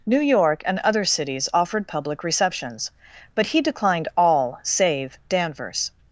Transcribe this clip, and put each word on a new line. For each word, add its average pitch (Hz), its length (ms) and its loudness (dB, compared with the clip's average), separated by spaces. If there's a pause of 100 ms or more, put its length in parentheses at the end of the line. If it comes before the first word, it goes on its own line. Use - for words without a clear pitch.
New 254 180 2
York 196 440 4
and 190 140 -2
other 214 260 0
cities 135 480 -4
offered 180 340 0
public 147 360 -6
receptions; 160 680 -2 (440)
but 214 120 2
he 320 140 2
declined 190 460 0 (100)
all 151 460 4
save 143 560 0 (100)
Danvers. 156 640 -4 (220)